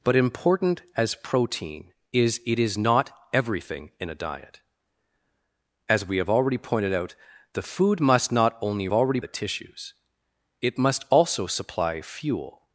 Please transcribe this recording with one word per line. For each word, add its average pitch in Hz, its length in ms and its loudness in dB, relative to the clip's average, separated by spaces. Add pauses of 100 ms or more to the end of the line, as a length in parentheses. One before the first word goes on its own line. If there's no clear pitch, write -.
But 123 120 2
important 175 640 2 (160)
as 113 180 0
protein 87 760 -4 (180)
is 117 340 2
it 117 140 0
is 107 180 0
not 117 340 2 (220)
everything 90 680 -2
in 90 100 -6
a 80 60 -8
diet. 71 460 -8 (1300)
As 104 180 2
we 95 120 0
have 90 120 0
already 127 280 2
pointed 104 360 -2
out 90 220 -4 (380)
the - 80 -4
food 196 380 0
must 135 320 4
not 117 300 2
only 104 300 -2
already 127 280 0
the - 80 -8
tissues, - 680 -10 (680)
it 123 180 -2
must 131 320 0
also 143 360 4
supply 82 540 -4
fuel. 90 600 -8 (120)